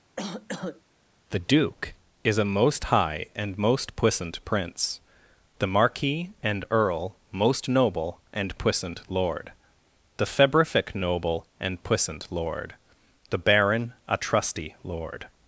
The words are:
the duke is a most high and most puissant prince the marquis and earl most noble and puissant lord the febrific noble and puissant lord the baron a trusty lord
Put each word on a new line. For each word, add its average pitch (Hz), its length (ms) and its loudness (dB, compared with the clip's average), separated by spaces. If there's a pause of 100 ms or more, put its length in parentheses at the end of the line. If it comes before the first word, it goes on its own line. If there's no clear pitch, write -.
(1300)
the 104 100 -2
duke - 540 0 (280)
is 107 160 2
a 107 60 2
most 101 400 2
high 80 420 2 (100)
and 101 220 -6
most 110 380 0
puissant - 500 0
prince - 560 -4 (560)
the - 80 0
marquis 139 640 0 (140)
and 104 260 -2
earl 92 460 0 (160)
most 110 360 0
noble 95 540 0 (100)
and 95 280 -4
puissant 92 500 -2
lord 92 420 -2 (680)
the 104 80 0
febrific 139 680 2
noble 85 540 -2 (140)
and 92 200 -6
puissant 78 480 -2
lord 82 460 -6 (540)
the - 80 0
baron 104 560 4 (120)
a 104 120 0
trusty - 680 -2
lord 82 460 -8 (180)